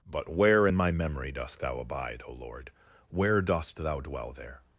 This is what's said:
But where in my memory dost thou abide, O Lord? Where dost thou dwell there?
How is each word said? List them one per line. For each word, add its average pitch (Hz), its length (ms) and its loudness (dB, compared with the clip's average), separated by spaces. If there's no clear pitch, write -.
But 76 200 -4
where 104 380 6
in 92 100 4
my 90 160 4
memory 73 400 -2
dost 67 280 -8
thou 64 200 -4
abide, 62 480 -8
O 62 60 -14
Lord? 62 380 -14
Where 101 320 2
dost 87 360 0
thou 78 220 -2
dwell 62 320 -8
there? 60 300 -16